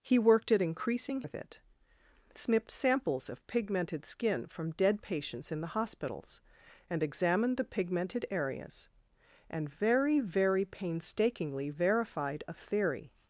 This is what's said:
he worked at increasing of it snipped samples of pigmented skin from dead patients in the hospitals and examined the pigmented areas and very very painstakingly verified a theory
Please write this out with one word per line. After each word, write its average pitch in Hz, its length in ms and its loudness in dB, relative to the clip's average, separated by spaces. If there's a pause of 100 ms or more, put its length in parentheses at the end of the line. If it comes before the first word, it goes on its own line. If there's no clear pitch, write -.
he - 160 2
worked 220 340 6
at 202 120 6
increasing 240 580 -2
of - 140 -10
it - 240 -10 (800)
snipped 220 320 0
samples 254 580 0
of - 200 -12
pigmented 190 580 -2
skin 190 400 -2
from 160 260 -6
dead 202 320 2
patients 143 480 -6
in 156 120 -4
the 165 100 -8
hospitals 156 720 -6 (480)
and 160 120 0
examined 185 540 2
the 269 80 0
pigmented 180 640 -2
areas - 580 -6 (600)
and 156 200 -4
very 269 500 2
very 190 440 2
painstakingly 165 1080 -2
verified 156 760 0
a 170 80 -10
theory 160 580 -2 (180)